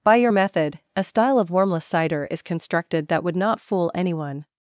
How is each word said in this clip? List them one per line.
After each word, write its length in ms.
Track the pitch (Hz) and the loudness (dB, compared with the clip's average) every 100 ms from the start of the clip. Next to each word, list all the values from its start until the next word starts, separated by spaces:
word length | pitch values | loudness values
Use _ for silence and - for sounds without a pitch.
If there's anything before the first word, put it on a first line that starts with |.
By 120 | 214 | 6
your 160 | 233 240 | 6 6
method, 500 | 202 196 170 151 151 _ | 2 2 0 -2 -4 _
a 80 | - | -6
style 380 | 190 - 247 262 | -2 0 2 2
of 100 | 175 | 2
wormless 340 | 180 196 165 | 0 0 -2
cider 440 | - 170 160 156 143 | -2 -2 -2 -2 -4
is 100 | 165 | -8
constructed 680 | - 165 - 170 - 165 151 | -6 -6 -2 -4 -2 -4 -2
that 160 | 165 | -2
would 100 | 175 | -2
not 240 | 175 202 - | -2 -2 -2
fool 320 | - 190 170 | -4 -2 -2
anyone. 520 | - 180 160 143 139 151 _ | -2 -2 -4 -6 -10 -14 _